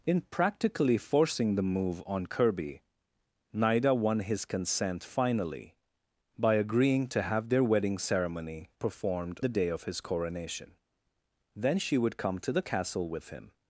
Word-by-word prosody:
In 175 +2 +2
practically 175 - +2
forcing 145 -5 +2
the 100 - +1
move 95 -2 -1
on 95 -2 -3
Kirby, 90 - 0 0.7
Naida 115 +5 +4
won 110 -3 +2
his 100 -1 -3
consent 95 0 -1
finally 120 - -2 0.6
by 110 -1 +5
agreeing 125 +5 +3
to - - 0
have 110 +1 -2
their 130 +1 +5
wedding 105 -4 +2
ceremony 85 -4 -3
performed 90 -1 -4
the 130 - +1
day 100 -7 +1
of 85 - -4
his - - -5
coronation; 85 -1 -5 0.8
then 135 - +1
she 150 -7 +1
would 115 -2 +1
come 95 -2 -2
to - - -3
the 185 - +2
castle 90 - -3
with 80 - -8
him. - - -14
105 Hz, 150 wpm, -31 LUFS, 90-125 Hz, 0.8 s, by